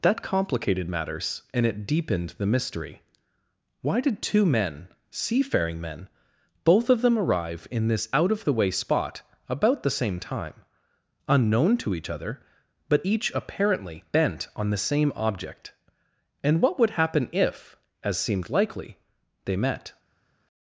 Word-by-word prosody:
That 215 - +3
complicated 115 - 0
matters, 80 -3 -3
and 120 - +2
it 105 -3 -1
deepened 110 - -1
the 100 - -3
mystery. 125 +4 -2 0.8
Why 240 - +1
did 260 -7 0
two 210 -2 +3
men 90 - 0 0.2
seafaring 170 - 0
men, 80 +2 -9 0.5
both 210 +9 +5
of 250 -3 +6
them 240 -2 +4
arrive 85 - -1
in 115 -2 -1
this 110 -1 0
out 165 +8 +4
of 220 0 -1
the 145 - +3
way 105 -5 +2
spot 95 - -1 0.3
about 215 - +2
the 140 - +1
same 100 -10 -1
time, - - -7 0.6
unknown 135 - +4
to 100 - -2
each 80 - -7
other, - - -7 0.4
but 150 - +4
each 215 +5 0
apparently 185 - -2
bent - - +1
on 105 -1 -2
the 105 - 0
same 145 +7 +1
object? 110 -4 -4 0.7
And 155 +3 +3
what 275 +7 +3
would 230 -3 +4
happen 160 - +1
if, - - -1 0.3
as - - 0
seemed 95 0 -2
likely, 200 - -1 0.5
they - - -1
met? - - -2
125 Hz, 150 wpm, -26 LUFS, -, 0.8 s, of